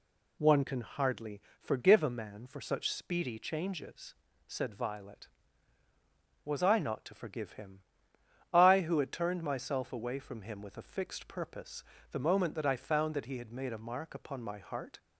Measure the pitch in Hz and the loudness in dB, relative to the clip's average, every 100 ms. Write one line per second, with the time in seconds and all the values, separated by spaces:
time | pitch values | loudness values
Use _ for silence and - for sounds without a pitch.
0 | _ _ _ _ 151 143 135 131 117 - | _ _ _ _ 6 6 4 -4 -6 -2
1 | 135 117 110 104 - - - 131 147 202 | 0 0 -8 -12 -16 -20 -2 4 8 8
2 | 147 120 107 104 123 131 - 135 - - | 6 -2 -8 -10 -12 -12 -4 -2 -2 -6
3 | - 175 135 113 - 156 190 180 117 - | -4 -2 -2 -4 -4 -4 -4 -6 -8 -14
4 | - - _ _ _ - 127 104 117 104 | -18 -20 _ _ _ -4 -4 -2 -4 -4
5 | 98 - - _ _ _ _ _ _ _ | -12 -16 -20 _ _ _ _ _ _ _
6 | _ _ _ _ 147 147 180 214 131 110 | _ _ _ _ -6 2 4 4 2 -4
7 | - 113 113 117 101 - 98 95 _ _ | -8 -12 -8 -6 -8 -8 -14 -16 _ _
8 | _ _ _ _ _ 175 180 196 165 160 | _ _ _ _ _ 8 8 8 4 2
9 | 135 - 175 180 147 135 - 135 127 127 | 2 0 -2 0 -2 -4 -2 -2 -2 -4
10 | 120 135 - 113 104 101 101 120 - - | -4 -4 -6 -8 -6 -8 -8 -10 -8 -6
11 | 185 - - - 165 104 - - - - | -6 -8 -10 -8 -6 -8 -10 -14 -16 -20
12 | - 139 143 196 175 160 143 127 - 151 | -8 -2 2 2 2 0 -2 -2 0 0
13 | 156 151 120 127 117 120 135 110 117 123 | 2 -2 -4 -8 -6 -6 -4 -6 -6 -8
14 | 160 - - 131 113 101 - 123 - - | -8 -12 -8 -6 -6 -8 -6 -6 -6 -16
15 | _ | _